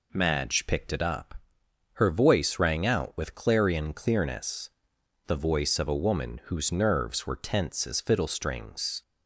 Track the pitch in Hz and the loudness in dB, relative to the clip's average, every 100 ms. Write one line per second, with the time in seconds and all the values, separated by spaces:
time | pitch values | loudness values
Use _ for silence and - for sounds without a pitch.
0 | _ 95 87 73 65 - - 82 - 78 | _ 0 2 2 0 -4 -2 -4 2 2
1 | 85 82 - - _ _ _ _ _ - | 2 -4 -8 -16 _ _ _ _ _ 2
2 | 104 85 143 107 71 - 85 80 101 110 | 4 6 6 6 2 0 0 2 0 0
3 | 65 - 78 - - 113 101 82 76 73 | -2 -6 -8 -2 2 4 4 2 -2 -4
4 | - 113 76 60 - - - _ _ _ | 0 0 0 -4 -8 -8 -12 _ _ _
5 | _ _ - 80 80 78 71 - 73 73 | _ _ -6 -2 0 0 0 -2 0 0
6 | 82 92 60 60 - 87 - 87 107 78 | 0 -2 -4 -10 -6 -4 -2 0 2 2
7 | 58 - - 65 - 104 85 - 60 - | -2 -6 -6 -8 -4 -2 -2 -6 -6 -6
8 | - 104 80 - 76 60 55 - - - | 0 0 0 -4 -6 -6 -12 -8 -8 -8
9 | _ _ | _ _